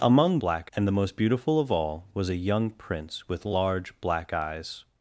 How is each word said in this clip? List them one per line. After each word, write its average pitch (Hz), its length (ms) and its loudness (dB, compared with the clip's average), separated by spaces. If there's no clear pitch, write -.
Among 143 380 6
black, 85 380 -2
and 104 100 2
the 98 60 2
most 98 240 0
beautiful 123 420 2
of 139 140 0
all, 82 320 -2
was 98 140 -2
a 92 80 -2
young 104 340 0
prince - 580 -10
with 87 160 -4
large, 95 560 -2
black 85 320 -2
eyes. 78 520 -6